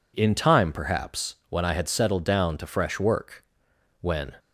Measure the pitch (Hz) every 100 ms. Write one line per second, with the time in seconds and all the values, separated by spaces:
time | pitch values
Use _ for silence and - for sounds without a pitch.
0 | _ - 107 104 156 156 87 82 82 80
1 | 65 - - - _ 85 87 82 82 -
2 | 110 95 82 98 87 76 87 - 85 -
3 | 98 104 - - _ _ _ _ _ _
4 | 87 78 71 - _